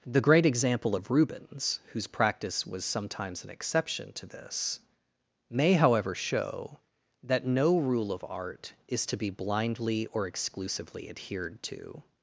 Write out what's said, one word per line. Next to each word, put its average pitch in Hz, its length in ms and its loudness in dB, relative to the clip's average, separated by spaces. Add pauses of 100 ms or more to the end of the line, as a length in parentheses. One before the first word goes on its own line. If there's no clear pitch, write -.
The 120 160 4
great 160 260 8
example 120 480 2
of 92 180 -2
Rubens, - 680 0 (120)
whose 107 140 -4
practice - 580 0
was 95 200 -6
sometimes 98 580 -6
an 104 80 -14
exception 104 640 -4
to - 120 -12
this, - 540 -8 (720)
may 143 220 4
however 120 420 4
show 98 640 -4 (420)
that 127 240 0
no 135 320 4
rule 123 360 2
of 90 100 -6
art - 520 -8 (120)
is - 200 -2
to 113 100 -2
be 104 120 -2
blindly 110 760 -2
or 104 180 -2
exclusively 87 840 -8
adhered 92 540 -8
to. - 400 -12 (200)